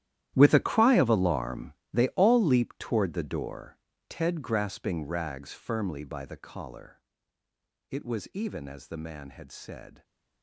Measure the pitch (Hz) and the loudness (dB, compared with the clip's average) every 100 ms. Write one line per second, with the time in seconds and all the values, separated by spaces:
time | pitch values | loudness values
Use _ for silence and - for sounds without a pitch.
0 | _ _ _ - 143 143 - - 233 233 | _ _ _ 6 8 8 4 2 4 4
1 | 117 107 90 69 60 58 65 - _ 117 | 4 4 4 0 -2 -8 -10 -16 _ 0
2 | 127 - 202 247 185 127 120 - - 113 | 0 4 4 6 4 2 2 -8 -2 0
3 | 95 85 71 80 60 53 53 _ _ _ | 2 0 -2 -4 -4 -8 -14 _ _ _
4 | _ - 165 170 123 110 101 - 110 85 | _ -2 -2 -2 -2 0 0 -4 -2 -2
5 | 73 85 80 67 69 - - 113 98 73 | -2 -4 -4 -8 -12 -14 -6 -4 -2 -6
6 | 71 73 69 78 - - 71 57 52 _ | -8 -8 -8 -12 -12 -12 -10 -12 -18 _
7 | _ _ _ _ _ _ _ _ _ 139 | _ _ _ _ _ _ _ _ _ -10
8 | - 113 - 190 220 95 69 69 - 80 | -4 -6 -6 -6 -6 -6 -8 -12 -10 -8
9 | 80 76 71 82 71 - - 71 52 - | -8 -10 -12 -14 -16 -16 -14 -14 -16 -20
10 | _ _ _ _ | _ _ _ _